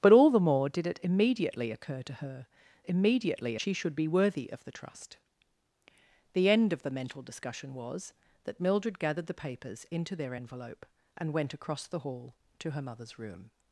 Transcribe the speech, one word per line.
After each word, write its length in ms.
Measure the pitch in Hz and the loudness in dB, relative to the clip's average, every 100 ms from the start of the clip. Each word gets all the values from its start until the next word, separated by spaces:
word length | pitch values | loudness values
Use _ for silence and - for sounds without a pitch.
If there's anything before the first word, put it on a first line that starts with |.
But 100 | 202 | 12
all 200 | 226 294 | 10 10
the 80 | 233 | 6
more 280 | 170 135 139 | 4 4 2
did 200 | 180 170 | -2 -4
it 120 | - | -4
immediately 680 | 180 190 226 240 170 - 117 | 0 4 2 2 -2 -2 -6
occur 300 | 110 - 131 | -6 -8 -8
to 100 | - | -8
her 320 | 123 139 131 127 _ _ _ - | -10 -10 -12 -18 _ _ _ -2
immediately 680 | 180 208 247 220 - 120 113 | 2 4 4 0 -2 -4 -2
she 140 | - | -4
should 220 | 185 170 147 | -2 -2 -2
be 120 | 156 | 0
worthy 420 | 180 202 165 - | 4 2 0 -8
of 140 | - | -12
the 80 | - | -14
trust. 460 | - - - - - _ _ _ _ _ _ _ _ _ _ _ | -16 -16 -18 -20 -20 _ _ _ _ _ _ _ _ _ _ _
The 160 | 185 185 | 2 4
end 240 | 214 220 | 6 4
of 80 | 165 | 0
the 100 | 143 | -4
mental 300 | 131 131 143 | -6 -8 -10
discussion 520 | 127 - 123 - 139 | -14 -10 -10 -10 -12
was, 400 | 131 120 156 - _ _ _ - | -10 -8 -10 -12 _ _ _ -12
that 160 | - | -2
Mildred 380 | 180 202 220 180 | 0 0 -2 -4
gathered 260 | 156 151 165 | -4 -4 -8
the 80 | |
papers 540 | 170 147 123 127 107 - | -8 -8 -10 -12 -14 -8
into 260 | 170 165 185 | -6 -6 -6
their 200 | 135 | -8
envelope 520 | 123 120 127 120 - - _ _ | -8 -10 -12 -12 -16 -20 _ _
and 160 | - 160 | -8 -2
went 220 | 156 143 | -2 -2
across 340 | 143 - 147 - | -6 -8 -8 -6
the 120 | 170 | -8
hall 360 | 143 127 123 _ _ _ | -8 -10 -14 _ _ _
to 120 | 160 | -8
her 100 | 147 | -6
mother's 360 | 135 117 117 - | -8 -12 -16 -12
room. 340 | 110 90 104 _ _ | -12 -12 -18 _ _